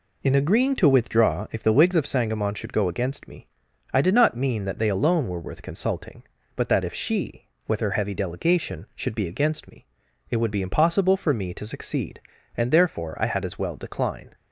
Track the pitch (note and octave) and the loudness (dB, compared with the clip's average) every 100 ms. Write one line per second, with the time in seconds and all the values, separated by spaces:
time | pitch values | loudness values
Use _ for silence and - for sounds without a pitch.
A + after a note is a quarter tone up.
0 | _ _ C#3 C#3 C#3+ A3 C4 C4+ D3+ C3 | _ _ 2 2 4 2 2 4 6 4
1 | - A2+ G#2 D#2 - - A2 A2+ F3+ F3+ | 4 2 2 0 -6 0 2 4 4 2
2 | - C3+ A2+ A2 G#2 G2+ - A2 F#2+ E2+ | 0 -2 -2 -2 -2 -4 -4 0 0 0
3 | B2+ C3+ - D2 - _ _ _ _ - | -2 -4 -12 -16 -18 _ _ _ _ 2
4 | E3 G#3+ A#3 A#2+ C3+ A2+ G2 - A2 F#2+ | 4 4 4 2 -2 0 -2 0 0 2
5 | D3 F3+ A2 F2 D2 D2 - E2 A#2 F2+ | 2 2 0 -4 -6 -8 -8 -4 -2 -2
6 | - - - _ _ - A#2+ G#2 F#2 - | -6 -14 -20 _ _ -4 0 2 0 -4
7 | - A3 A2 - _ _ - A2 G#2+ G2+ | -2 -2 -2 -8 _ _ -2 0 0 0
8 | G2+ F#2+ F#2+ E2+ E3 F3 - D#2 - - | -2 -2 -4 -2 0 0 -2 -10 -10 -6
9 | - A2 F2 - D3+ D#3 - - _ _ | -4 -2 -4 0 -2 -2 -10 -20 _ _
10 | _ _ _ A#2 A2+ G2+ F#2 - E3 G3+ | _ _ _ -2 0 -2 0 2 4 2
11 | F#3 F#3+ - A#2 F#2 F2+ G#2+ - - C#3+ | 2 2 2 0 -2 -6 -8 -8 -4 -2
12 | F2+ - _ _ _ - A#2+ D#3 F3+ - | -4 -8 _ _ _ -2 2 4 4 0
13 | E2 - A2+ G2 F2+ - F#2+ D#2+ - - | -6 -4 -2 -2 -4 -4 -4 -4 -8 -2
14 | A#2+ B1 - _ _ | -4 -4 -14 _ _